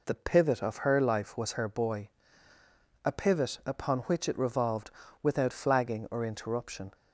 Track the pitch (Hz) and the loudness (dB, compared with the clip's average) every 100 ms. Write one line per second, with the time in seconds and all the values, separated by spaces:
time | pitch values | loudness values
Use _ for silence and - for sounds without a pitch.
0 | - - - 175 156 120 101 - 143 139 | -6 -6 4 4 4 2 -2 -2 2 4
1 | 127 110 101 - 110 - 110 110 113 107 | 4 0 -2 -6 -6 -4 -4 -2 -2 -2
2 | 101 _ _ _ - - _ _ _ _ | -8 _ _ _ -20 -20 _ _ _ _
3 | - - 202 175 127 - - - - 127 | -4 0 2 2 0 -4 -8 -6 -2 -2
4 | - 170 - - 123 127 117 110 - - | 0 -2 0 0 0 2 0 -2 -6 -20
5 | - - 147 143 127 - 139 131 120 110 | -20 -2 0 2 0 0 2 4 2 -4
6 | 113 117 113 107 - 120 - - 95 _ | -4 -4 -4 -6 -4 -4 -6 -12 -14 _
7 | _ | _